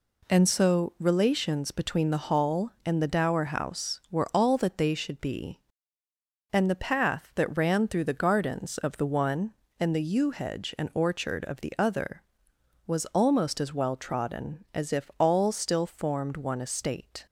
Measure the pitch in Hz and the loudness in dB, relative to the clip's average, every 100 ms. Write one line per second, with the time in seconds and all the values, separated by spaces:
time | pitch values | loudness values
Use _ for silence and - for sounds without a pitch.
0 | _ _ - 185 180 - 185 175 175 _ | _ _ 2 6 6 4 4 4 0 _
1 | 170 180 220 294 - 147 143 - - 170 | 2 4 4 2 -2 -2 -2 -6 -2 0
2 | 156 151 - 151 147 165 226 _ - 165 | 2 0 0 2 2 0 -4 _ -2 0
3 | 156 170 165 165 147 151 - - - - | 2 2 2 2 0 -4 -6 -6 -8 -10
4 | _ 165 - 190 233 262 190 - 156 156 | _ -4 0 2 4 2 0 0 0 0
5 | - 139 139 98 - - _ _ _ _ | -6 -6 -6 -6 -8 -12 _ _ _ _
6 | _ _ _ _ _ 196 190 180 - 269 | _ _ _ _ _ 2 2 0 0 0
7 | 214 - - - 160 156 160 196 220 180 | 2 0 -6 -2 0 2 2 2 2 0
8 | 156 139 175 208 135 - - - 147 - | -2 0 2 2 0 -6 -8 -6 -6 -2
9 | 143 143 139 139 214 _ _ _ 170 160 | 0 2 0 0 -4 _ _ _ 0 0
10 | 156 220 285 - 120 - - - 151 160 | 0 0 0 -2 -6 -6 -10 -6 -4 0
11 | 170 175 - 90 - 139 - - 220 190 | 0 -2 -6 -6 -6 -8 -6 0 0 0
12 | - - _ _ _ _ _ _ - 165 | -6 -10 _ _ _ _ _ _ -4 -4
13 | - 175 247 277 156 - 143 143 131 131 | 0 2 4 4 0 -2 -4 0 -2 -2
14 | - 127 117 - - 151 - - 151 143 | -4 -4 -4 -6 -8 -12 -8 -8 -2 -4
15 | - _ 160 180 202 214 - 170 170 - | -4 _ 2 4 2 -2 -2 -2 -2 -4
16 | 156 143 139 143 135 127 127 - 147 120 | -4 -2 -4 -6 -4 -6 -6 -6 -6 -6
17 | - - - | -10 -20 -18